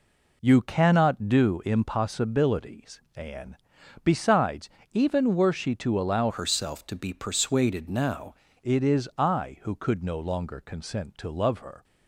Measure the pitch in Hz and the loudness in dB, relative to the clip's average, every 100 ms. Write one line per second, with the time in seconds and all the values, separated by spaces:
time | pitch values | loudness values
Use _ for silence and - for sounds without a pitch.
0 | _ _ _ _ 120 131 - - 170 175 | _ _ _ _ 6 6 4 2 4 6
1 | 156 - 104 127 120 87 - 110 110 113 | 4 2 2 4 4 2 0 0 0 -2
2 | 110 - 113 117 147 110 - 80 - - | -4 -2 -2 0 2 0 -4 -18 -20 -20
3 | _ - 78 69 64 - _ _ - - | _ -14 -12 -12 -14 -20 _ _ -20 -2
4 | - 160 - 202 101 76 - _ _ 208 | 0 2 4 4 2 -4 -14 _ _ 0
5 | 285 277 254 175 185 - 139 120 123 101 | 0 2 2 4 2 2 -4 -2 0 0
6 | 92 104 117 - 85 - 85 76 - 92 | 0 0 0 -2 -4 -4 -4 -10 -10 -8
7 | 98 - - - - 131 123 92 80 104 | -8 -8 -6 -4 0 2 2 -2 -6 -4
8 | 139 98 98 - _ _ 123 127 135 143 | -2 -4 -12 -20 _ _ -2 0 2 0
9 | 123 - 151 170 69 65 - 101 - 101 | -2 -2 -2 -2 -6 -10 -8 -4 -2 -2
10 | 87 82 82 90 87 67 - 85 - 110 | -2 -4 -4 -4 -4 -10 -12 -12 -8 -8
11 | 85 - 85 78 113 113 69 - _ _ | -8 -10 -10 -2 -2 -2 -12 -20 _ _